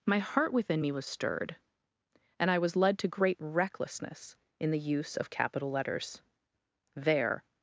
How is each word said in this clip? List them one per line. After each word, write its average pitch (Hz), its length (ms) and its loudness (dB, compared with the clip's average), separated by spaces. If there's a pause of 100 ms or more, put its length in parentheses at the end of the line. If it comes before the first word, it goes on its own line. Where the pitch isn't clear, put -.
My 202 100 4
heart 277 340 0
within 175 320 2
me 143 120 0
was 135 120 -4
stirred, - 520 -4 (800)
and 175 100 2
I 180 100 4
was 170 180 0
led 190 220 4
to 190 100 -2
great 190 320 2
recklessness - 960 -4 (240)
in 156 100 2
the 156 80 0
use 147 380 -2
of - 120 -2
capital 139 420 -2
letters. - 520 -4 (720)
There 139 480 0 (200)